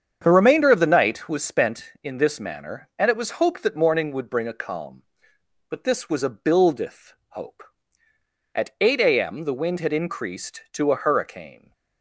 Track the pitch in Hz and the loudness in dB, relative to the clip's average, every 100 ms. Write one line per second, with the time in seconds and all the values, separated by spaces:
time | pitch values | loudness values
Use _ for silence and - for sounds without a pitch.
0 | _ _ 170 180 214 311 285 202 160 165 | _ _ 4 6 6 6 4 4 6 4
1 | 107 110 - 147 - - 117 117 - _ | 4 -2 -8 -8 -4 0 0 -2 -18 _
2 | 143 127 147 - 95 73 73 - - - | -12 0 0 0 -10 -10 -12 -14 -16 -2
3 | 214 226 240 - 349 349 - 151 160 160 | 0 0 -6 0 0 0 -4 2 2 2
4 | 156 135 117 120 113 - - 90 71 65 | -2 -6 -4 -4 -4 -8 -10 -8 -10 -18
5 | _ _ _ _ _ _ _ 156 - 240 | _ _ _ _ _ _ _ -6 -4 -4
6 | - 147 131 110 160 175 180 123 87 - | -2 -2 -4 -2 0 4 4 2 -8 -10
7 | - _ _ - - _ - _ _ _ | -20 _ _ -14 -14 _ -20 _ _ _
8 | _ _ _ _ _ - 107 _ 214 277 | _ _ _ _ _ -6 -6 _ 0 2
9 | 190 123 87 110 156 127 165 175 160 151 | 2 2 -2 -6 -8 -6 -4 -4 -4 -4
10 | 175 - 107 92 - - _ - 147 131 | -4 -8 -10 -10 -14 -16 _ -4 0 0
11 | - 131 - 95 76 58 _ _ _ _ | 0 0 -2 -14 -18 -20 _ _ _ _